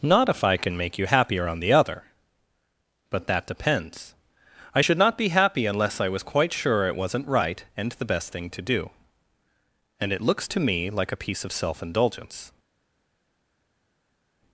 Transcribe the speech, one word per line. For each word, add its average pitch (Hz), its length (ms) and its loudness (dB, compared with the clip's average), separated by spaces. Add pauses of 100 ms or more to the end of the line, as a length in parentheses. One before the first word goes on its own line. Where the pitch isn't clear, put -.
"Not 208 260 4
if - 140 0
I 95 140 4
can 90 180 -2
make 87 220 -4
you 98 80 0
happier 98 420 2
on 82 120 -4
the 90 120 0
other." - 340 2 (1040)
"But - 160 -2
that 92 180 0
depends. - 720 -4 (580)
I 135 80 4
should 160 180 4
not 214 200 4
be 220 120 -2
happy 185 360 2
unless 101 340 0
I 101 80 2
was 95 160 -2
quite 165 300 0
sure 104 340 2
it 87 80 0
wasn't 107 320 -4
right, 98 380 0 (100)
and 107 180 -4
the - 120 -6
best 92 260 -2
thing 87 200 -8
to - 100 -12
do; 95 300 -2 (1080)
and 101 140 -2
it 92 80 -4
looks 151 280 0
to - 100 -2
me 95 300 0
like 101 220 -2
a 101 60 -6
piece - 260 -6
of 95 80 -10
self - 320 -4
indulgence. 101 680 -2 (2000)